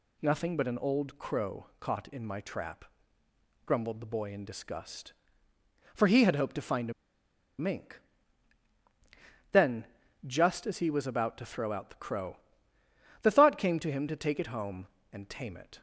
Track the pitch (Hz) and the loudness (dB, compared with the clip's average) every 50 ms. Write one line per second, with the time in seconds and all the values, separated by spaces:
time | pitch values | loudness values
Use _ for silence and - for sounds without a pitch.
0 | _ _ _ _ - 147 147 - - 175 175 151 131 123 120 120 - 139 139 143 | _ _ _ _ 0 0 0 0 -2 -2 -2 -2 -2 -2 -2 -2 -2 -2 0 -2
1 | 143 135 - - - - 147 123 104 95 101 104 - - _ _ - - 113 101 | -4 -6 -10 -12 -8 -4 -2 -2 -2 -2 -4 -10 -14 -18 _ _ -4 -4 -4 -4
2 | - - - 131 113 107 98 104 - - - 104 85 82 82 _ - - _ _ | -6 -12 -12 -10 -8 -6 -8 -8 -10 -8 -8 -6 -6 -6 -10 _ -20 -20 _ _
3 | _ _ _ _ _ _ _ _ _ _ _ _ _ - 147 120 113 113 110 110 | _ _ _ _ _ _ _ _ _ _ _ _ _ -2 0 0 0 -4 -8 -8
4 | 117 110 117 110 104 101 101 101 101 101 98 - - - 85 80 - - - - | -8 -6 -4 -4 -4 -6 -8 -10 -10 -12 -12 -14 -12 -10 -10 -10 -10 -12 -16 -16
5 | - - - _ _ _ _ _ _ _ _ _ _ _ _ _ _ - - - | -16 -18 -20 _ _ _ _ _ _ _ _ _ _ _ _ _ _ -20 2 2
6 | 214 180 208 262 240 196 147 143 139 - - 151 - - 143 123 120 113 117 _ | 4 6 8 8 8 6 6 2 -2 -2 -2 -6 -2 -2 -2 -2 -2 -4 -8 _
7 | _ _ _ _ _ _ _ _ _ _ _ - 151 196 160 92 - - - - | _ _ _ _ _ _ _ _ _ _ _ -4 -4 -4 -4 -4 -10 -16 -20 -20
8 | _ _ _ _ _ _ _ _ _ _ _ _ _ _ _ _ _ _ _ _ | _ _ _ _ _ _ _ _ _ _ _ _ _ _ _ _ _ _ _ _
9 | _ _ - - - - - _ _ _ - 196 170 131 120 113 110 - _ _ | _ _ -20 -20 -20 -20 -20 _ _ _ 6 6 6 6 2 -4 -8 -12 _ _
10 | _ _ _ _ - 139 123 147 165 180 - - - 226 185 - 175 160 147 147 | _ _ _ _ -12 -4 2 4 4 4 4 0 -6 -6 -4 0 -2 0 0 0
11 | 127 135 117 120 113 113 - - 120 - - - 117 107 104 98 101 - - _ | -2 0 0 0 0 0 -2 -8 -14 -10 -4 -4 -2 -2 -2 -4 -6 -10 -18 _
12 | - - 120 101 95 87 - - _ _ _ _ _ _ _ _ _ _ _ _ | -8 -4 -4 -4 -4 -6 -10 -14 _ _ _ _ _ _ _ _ _ _ _ _
13 | _ - - - - 226 - 277 294 294 - - - 185 170 160 - 165 139 139 | _ -20 -20 0 0 6 8 10 8 8 8 4 0 0 0 0 -2 -2 -2 -2
14 | 147 143 156 139 - 151 147 151 175 117 127 117 104 101 92 90 95 - _ _ | -2 -4 -4 -2 -2 -2 -2 -2 -4 -4 -4 -6 -6 -6 -6 -10 -12 -14 _ _
15 | _ _ - 104 101 - - - 143 135 117 101 98 _ - - | _ _ -14 -14 -12 -12 -12 -10 -10 -10 -10 -12 -16 _ -20 -20